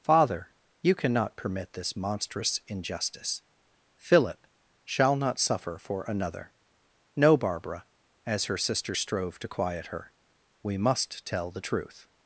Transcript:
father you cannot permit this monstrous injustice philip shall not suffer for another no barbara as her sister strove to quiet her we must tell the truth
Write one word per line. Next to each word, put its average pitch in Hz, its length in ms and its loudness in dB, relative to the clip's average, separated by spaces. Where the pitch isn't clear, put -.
father 139 440 4
you 185 140 4
cannot 120 420 0
permit 95 360 -6
this - 220 -6
monstrous - 720 -2
injustice - 760 -6
philip 123 520 4
shall 135 320 4
not 139 220 -2
suffer 101 400 -2
for 98 300 -6
another 92 480 -4
no 151 200 8
barbara 87 480 -4
as 107 200 -2
her 98 120 -2
sister - 380 -4
strove 92 460 -4
to - 80 -8
quiet 87 400 -4
her - 260 -10
we 101 160 -2
must - 480 0
tell 90 240 -4
the 95 120 -10
truth - 460 -6